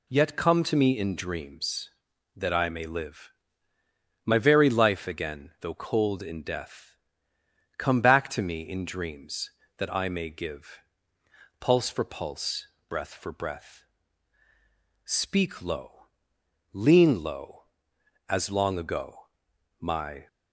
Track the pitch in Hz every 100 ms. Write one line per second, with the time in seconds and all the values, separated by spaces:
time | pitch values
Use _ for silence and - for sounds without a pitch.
0 | _ 131 156 - 170 170 160 151 131 127
1 | 98 87 87 87 71 71 - - - _
2 | _ _ _ - 92 87 85 82 80 82
3 | 78 - - _ _ _ _ _ _ _
4 | _ _ - 113 120 151 147 117 110 95
5 | - 82 80 76 71 _ 85 80 - 113
6 | 107 95 90 82 76 78 71 - - _
7 | _ _ _ _ _ _ _ - - 127
8 | 120 135 - - 92 82 80 92 90 92
9 | 85 71 71 - - _ _ _ 95 92
10 | 92 90 82 80 82 69 - - _ _
11 | _ _ _ _ - _ - 123 - -
12 | 117 - 80 71 - - - _ _ 80
13 | 69 - 87 78 82 69 - - _ _
14 | _ _ _ _ _ _ _ _ _ _
15 | - - - 196 185 - 90 73 64 -
16 | _ _ _ _ _ _ _ 95 120 175
17 | 165 101 78 69 69 - _ _ _ _
18 | _ _ - 95 - 98 98 92 85 78
19 | 65 - _ _ _ _ _ _ 85 80
20 | 73 71 - _ _